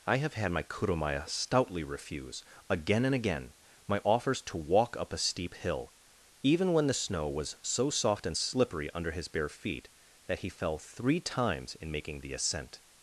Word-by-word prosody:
I 125 - +5
have 155 +3 -1
had 100 -5 -1
my 85 - 0
kurumaya 75 -9 -1
stoutly 115 -10 +2
refuse, 70 -2 -8 0.3
again 105 +7 +3
and 135 - +4
again, 90 - -1 0.3
my 100 0 +1
offers 120 +5 +3
to - - -6
walk 80 -3 +4
up - - -5
a - - -4
steep 90 -1 +1
hill, - - -4 0.5
even 175 +6 +5
when 155 -3 +5
the 130 - +4
snow 80 -10 0
was 70 0 -4
so 125 +4 +2
soft 105 -8 +2
and - - -1
slippery 75 -1 +1
under 85 -1 -3
his 85 -2 -6
bare 75 -2 -2
feet - - -6 0.4
that - - -1
he - - -4
fell 80 -1 -3
three 140 +8 0
times 100 - -1
in 80 0 -8
making 75 -1 -6
the 70 -1 -10
ascent. - - -1
90 Hz, 185 wpm, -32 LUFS, 75-125 Hz, 0.5 s, I